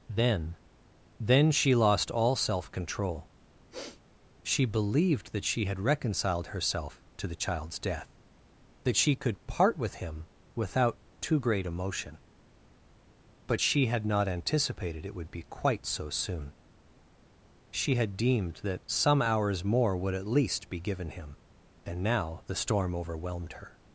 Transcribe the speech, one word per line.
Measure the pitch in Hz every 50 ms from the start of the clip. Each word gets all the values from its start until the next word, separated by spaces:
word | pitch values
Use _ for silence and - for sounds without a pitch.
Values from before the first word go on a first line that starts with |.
| _
Then | - 104 101 117 123 110 85 80 80 85 - - - - - - - - - - - - -
then | 110 101 127 139 151 160
she | 147 - - 139 127
lost | 117 113 104 104 98 - -
all | - 117 113 123 131
self | - - - 104 90 - -
control. | - 95 85 - - - 101 92 85 80 - - - - - - - - - - - - - - - - - - - - - - - - -
She | - - - 135
believed | 113 104 113 104 101 107 143 185 190 151 110 - - -
that | 104 -
she | - - 117 104
had | 95 98 92
reconciled | 95 120 147 - - 113 95 - - 98 90 85 82
herself | - - 92 - - - 85 78 73 - - - - -
to | - -
the | 90 85
child's | - - - 90 80 80 82 - -
death, | - 98 85 87 - - - - - - - - - - - - - - - - -
that | 127 110
she | - - 151 139
could | - - 120 104 - -
part | - - - 180 226 -
with | 170 123 104 -
him | - - 82 80 80 80 - - - - - -
without | 117 110 87 - 131 127 120 - - - - - -
too | - - 160 147
great | 110 120 107 98 90
emotion. | 90 85 87 90 98 95 - - 76 78 - - - - - - - - - - - - - - - - - - - - - - - - - -
But | - 120 104
she | - - - 147 135 113
had | 120 113 107
not | 104 104 101 101 98
anticipated | 90 87 - - 156 151 - - - - 95 87 78 80 80
it | 98 -
would | 90 82 80
be | - 85
quite | 82 - - - - 135 120 - -
so | - - - 82 76
soon; | - - - - 90 80 73 71 - - - - - - - - - - - - - - - - - - - - - - - -
she | - - - 151 131
had | 120 117 101 98
deemed | 95 117 127 127 113 95 85 82 - -
that | 101 92 90 - -
some | - - - 147 147 139
hours | 123 113 113 110 104 101 98 87 90
more | 101 110 127 123 104 92 90
would | 92 95 92
at | 95 95
least | 104 117 147 135 - - - - -
be | - 85
given | 87 101 98 90 87 78
him, | - - 80 73 71 - - - - - - - - - -
and | 101 90 87 92
now | 110 123 110 82 80 82 - -
the | - 95
storm | - - - 110 101 92 90 87
overwhelmed | 87 85 82 82 80 82 90 90 87 85 80 -
her. | - - - - _ _ -